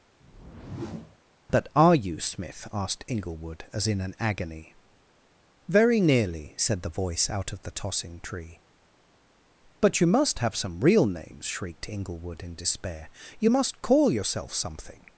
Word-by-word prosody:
"That - - +2
are 165 +4 +9
you 95 - -3
Smith?" - - -6
asked 100 -2 -4
Inglewood 80 -8 -8
as 110 -1 -1
in 105 -3 -1
an 95 -1 -7
agony. 90 -8 -5 0.9
"Very 225 +5 +6
nearly," 110 - +2
said 90 - +1
the - - -5
voice 85 0 0
out 100 -3 -5
of 100 -3 -12
the - - -10
tossing 85 0 -5
tree. 85 -1 -12 1.2
"But 205 - +5
you 175 - +5
must 265 - +3
have 115 -2 -1
some 90 -2 -4
real 170 - +6
names," 85 -6 -9
shrieked 85 -2 -6
Inglewood 90 -4 -9
in 85 -2 -12
despair. 85 -1 -3 0.3
"You 225 +1 +4
must 265 +2 +1
call 285 +4 +5
yourself - - -2
something." - - -6
95 Hz, 140 wpm, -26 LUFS, -, 1.2 s, are